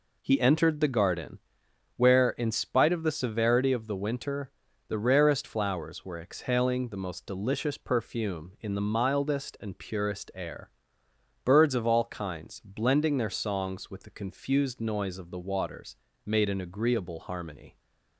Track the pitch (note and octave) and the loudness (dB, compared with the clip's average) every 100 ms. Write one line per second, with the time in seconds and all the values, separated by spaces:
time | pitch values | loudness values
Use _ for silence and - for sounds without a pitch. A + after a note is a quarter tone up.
0 | _ _ - C3+ B2+ D#3 E3 D3+ D3 A#2 | _ _ 0 4 6 6 4 4 2 4
1 | G2 E2+ D2+ - _ _ _ _ _ - | 2 2 -6 -14 _ _ _ _ _ 2
2 | B2 B2+ B2 - A2+ - - B2+ D3+ F3 | 6 6 4 0 -2 -2 0 2 4 2
3 | D#3+ - B2 A2 A2+ A#2+ C3+ B2 A2 G2 | -2 -2 -4 2 4 4 2 0 -2 -4
4 | G#2 A#2+ - C#3 C3+ _ _ _ _ A2 | -2 -2 -4 -6 -8 _ _ _ _ -2
5 | A#2 C3+ D3+ C#3 - G#2+ G2+ F#2 D#2 - | 4 4 4 2 -2 -2 -2 -2 -6 -10
6 | F#2 E2 E2+ - - B2 B2+ B2+ B2 G2 | -10 -8 -10 -10 -2 0 2 0 -4 -4
7 | F#2 F2+ - F#2+ A2 C#3+ D3 - - B2 | -6 -6 -8 -4 -2 -2 -4 -6 -2 -2
8 | - A#2 G#2+ E2+ E2+ F#2+ G#2+ G2+ G2+ A2+ | 0 -4 -2 -4 -8 -10 -4 -2 0 0
9 | B2+ C#3+ C#3+ C#3 - - G#2 F2+ - G#2+ | 2 2 0 -2 -4 -10 -10 -10 -6 -2
10 | G#2 G2+ - F#2+ E2+ - - _ _ _ | -2 -4 -10 -10 -10 -10 -16 _ _ _
11 | _ _ _ _ - C#3+ D#3 B2+ A2+ A#2 | _ _ _ _ 4 6 6 4 2 2
12 | A#2 - G2+ E2 E2 - G2 G2 A#2 C#3 | 0 -6 -6 -6 -10 -16 -14 -2 2 2
13 | D3+ C#3+ A2 - G#2+ G2 F#2+ F#2+ - F#2+ | 2 0 0 -2 -2 -2 -2 -6 -10 -12
14 | - - G2 - - C#3 C#3 - A2+ G#2+ | -12 -8 -8 -8 0 0 0 -2 -4 -2
15 | G2 F2+ F2 F#2 F2+ G2 F2+ D#2 - - | -4 -6 -8 -8 -4 -2 -2 -6 -16 -20
16 | _ _ - A2 G2+ G2 F2+ F#2+ A#2+ A#2 | _ _ -2 0 2 0 -4 -2 0 0
17 | F2 E2 - F#2 E2 D2 E2 _ _ _ | -2 -10 -6 -6 -6 -12 -18 _ _ _
18 | _ | _